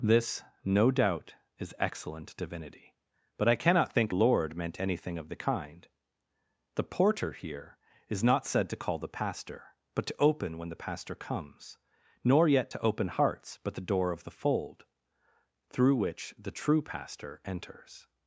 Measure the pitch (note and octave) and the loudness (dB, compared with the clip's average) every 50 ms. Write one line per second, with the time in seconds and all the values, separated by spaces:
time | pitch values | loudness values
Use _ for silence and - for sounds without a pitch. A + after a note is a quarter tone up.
0 | - G#2 A2+ A#2 A#2 - - - - - _ _ _ F#2+ G2 G2+ A2 B2+ B2+ C3+ | 4 6 4 4 4 0 -10 -10 -12 -18 _ _ _ 2 4 4 4 4 4 4
1 | A#2 G2 F2 D#2 - - - _ _ _ _ _ F#2+ F2 - - G2 F#2+ - - | 2 2 0 -2 -8 -14 -20 _ _ _ _ _ -10 -10 -2 -2 -2 -2 -2 -8
2 | - E2+ D#2 D#2 D#2 - - - F#2 E2 F2 E2 D#2+ D2 - - - - _ _ | -10 -8 -8 -8 -12 -12 -8 -8 -8 -8 -6 -10 -10 -12 -14 -20 -20 -20 _ _
3 | _ _ _ _ _ _ _ - G#2+ A#2 A#2+ - - E3+ F#3 F3 B2+ - - A#2+ | _ _ _ _ _ _ _ 0 2 2 2 4 4 4 4 4 2 2 2 0
4 | A2+ G#2+ F2+ F#2 A2 B2+ B2 F#2 D#2+ D2+ D#2 E2+ E2+ E2+ - - F#2+ F#2+ F2+ E2 | 2 2 4 4 4 4 4 2 0 -2 -4 -4 -6 -6 -4 -4 -2 -2 -2 -4
5 | - F2+ E2+ E2+ D2+ D#2 E2 - - C3+ C3 F#2+ D2+ D2 D#2 F2 - _ _ _ | -4 -6 -6 -6 -8 -10 -10 -4 -2 -2 -2 -2 -4 -10 -14 -20 -20 _ _ _
6 | _ _ _ _ _ _ _ _ _ _ _ _ _ _ _ - - - - - | _ _ _ _ _ _ _ _ _ _ _ _ _ _ _ -6 -6 -4 0 2
7 | F#3 G#3 G#3 - - D#2+ D2 - - D#2+ D2 C#2+ - - - _ _ _ _ _ | 2 2 2 0 -4 -6 -4 -8 -8 -8 -8 -8 -10 -14 -20 _ _ _ _ _
8 | _ _ G#2+ F#2+ G#2 B2 C3 C#3+ - - - A2+ F#2+ - - - - - E2+ D#2+ | _ _ -2 2 4 4 4 4 0 0 2 2 2 2 -4 -4 -2 -4 -2 -2
9 | D#2+ D#2+ - - G#2+ G2+ F#2 - - - C#2+ - - - _ _ _ _ _ - | -4 -10 -6 -4 -4 -4 -4 -8 -12 -14 -14 -14 -16 -20 _ _ _ _ _ -4
10 | A2 - - - C#3+ D3+ D3+ D3+ G2+ E2+ E2 E2 E2+ E2+ E2 - - - F2 - | -4 -4 0 2 2 2 2 0 -4 -6 -6 -6 -8 -8 -8 -8 -8 -8 -8 -8
11 | - - F2 _ - - C3+ G2+ D#2 C#2+ - _ - - - _ _ _ _ _ | -8 -12 -12 _ -6 -6 -6 -6 -6 -10 -16 _ -20 -20 -20 _ _ _ _ _
12 | _ _ _ _ _ B2 C3 D3+ E3+ D#3 C#3 C3 A#2 - - - - A2+ G#2 - | _ _ _ _ _ 4 4 6 6 6 4 2 2 -2 -6 0 0 0 0 0
13 | G#2 F2 - - D3+ A#2 - - _ - - _ _ G2+ F#2 - F#2 F2+ G2+ F#2 | -4 -2 2 2 2 2 2 -4 _ -20 -20 _ _ -6 -6 -6 -4 -2 0 0
14 | F#2 F2+ F2 E2 - - - _ - D3 C3+ F#2 D2+ C#2+ - _ - _ _ _ | 0 0 -2 -4 -10 -16 -16 _ -2 0 0 0 -4 -8 -14 _ -20 _ _ _
15 | _ _ _ _ _ _ _ _ _ _ _ _ _ _ - - B2+ C3+ C#3 B2 | _ _ _ _ _ _ _ _ _ _ _ _ _ _ 0 2 4 4 4 4
16 | G2 F2 D#2+ - - - - - G2+ G2+ - - - - D3+ D#3+ C#3+ - - D2 | 0 -2 -2 -6 -14 -14 -16 -10 -10 -10 -10 -4 0 2 2 2 2 -4 -10 -10
17 | C2+ - - - - C#2+ D2 - _ G2 F#2+ F2 - - - - - - - - | -10 -10 -14 -12 -12 -12 -12 -10 _ -6 -6 -6 -8 -12 -18 -20 -20 -20 -20 -20
18 | - _ _ _ _ | -20 _ _ _ _